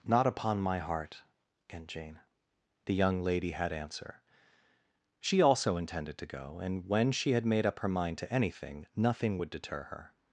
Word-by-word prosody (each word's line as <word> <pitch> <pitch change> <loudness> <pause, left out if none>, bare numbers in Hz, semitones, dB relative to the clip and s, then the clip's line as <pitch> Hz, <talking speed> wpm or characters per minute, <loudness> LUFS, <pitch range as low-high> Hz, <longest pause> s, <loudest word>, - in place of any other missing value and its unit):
"Not 120 +3 +5
upon 110 -4 0
my 95 -1 0
heart, 80 -2 -6 0.5
Aunt 80 -2 -13
Jane," 80 -1 -11 0.7
the 100 - 0
young 95 -1 +3
lady 90 0 0
had 85 +2 -2
answer. 75 -1 -8 1.0
She 190 -1 +4
also 135 - +6
intended 80 -3 -6
to - - -9
go, 70 +5 -11
and 95 0 -5
when 110 +6 +4
she 135 +2 +1
had 120 -2 +2
made 110 -1 +3
up 105 - +1
her - - -2
mind 90 -4 -1
to - - -8
anything, 75 +1 -2
nothing 115 -3 +1
would 85 -3 -5
deter - - -8
her. - - -14
90 Hz, 175 wpm, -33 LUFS, 80-110 Hz, 1.0 s, also